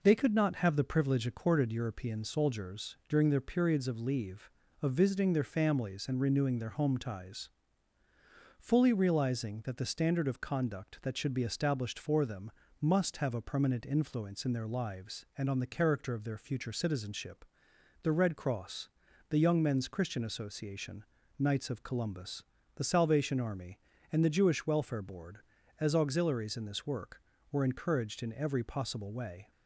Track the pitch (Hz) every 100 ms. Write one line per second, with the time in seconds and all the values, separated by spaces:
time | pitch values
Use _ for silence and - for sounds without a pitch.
0 | 196 214 262 214 202 - 175 147 131 160
1 | 139 131 117 - 175 165 117 113 117 -
2 | 120 110 107 151 147 110 92 101 - -
3 | _ 151 151 143 - 175 175 151 127 113
4 | 120 139 95 95 - _ _ _ 143 131
5 | 196 196 196 160 131 - 156 143 107 98
6 | - 127 139 139 135 123 110 - 143 127
7 | - 98 90 104 - _ _ _ _ _
8 | _ _ _ - - - - 240 254 208
9 | 185 160 135 127 110 107 131 120 123 -
10 | 165 170 143 120 - 135 127 98 - -
11 | 131 - 143 127 117 - 147 139 120 -
12 | - 151 131 98 107 _ _ _ 151 190
13 | - - 139 117 - 139 139 123 - 147
14 | 147 120 101 98 131 120 110 123 113 95
15 | 104 - - - 139 131 127 - 165 143
16 | - 113 110 107 - 131 - - 170 139
17 | 104 104 92 - - _ _ _ _ _
18 | 165 156 180 160 143 110 90 - - _
19 | _ _ _ 151 165 170 156 135 127 -
20 | 180 - 113 - 104 - 104 98 - 95
21 | - _ _ - 143 139 - 120 - 123
22 | 110 90 90 - _ _ _ - 139 175
23 | 160 151 139 131 117 95 90 - _ _
24 | _ 156 160 156 196 147 - 151 - 113
25 | 95 92 82 101 _ _ _ _ 156 160
26 | 147 147 170 123 107 120 107 98 - 123
27 | - - _ _ _ 143 131 127 - 147
28 | 110 - 117 110 151 135 117 143 120 117
29 | 101 113 113 90 - _